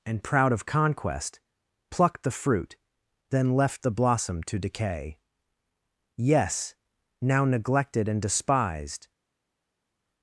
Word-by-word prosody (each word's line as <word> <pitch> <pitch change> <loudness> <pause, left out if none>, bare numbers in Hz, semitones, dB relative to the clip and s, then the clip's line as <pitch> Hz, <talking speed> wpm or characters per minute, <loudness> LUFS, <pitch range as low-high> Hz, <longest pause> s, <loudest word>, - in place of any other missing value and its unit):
And 110 -3 -5
proud 130 0 +4
of 115 -4 -1
conquest, 155 -1 -1 0.5
plucked - - +2
the - - -1
fruit, - - -1 0.5
Then 130 -1 +2
left 140 0 +1
the 130 - +1
blossom 110 -7 +1
to 105 - -5
decay. 90 -6 -6 1.0
"Yes! 145 +5 +2 0.5
now 135 +2 +3
neglected 125 -3 +1
and 105 0 -1
despised 100 - -1
120 Hz, 105 wpm, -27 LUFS, 100-135 Hz, 1.0 s, proud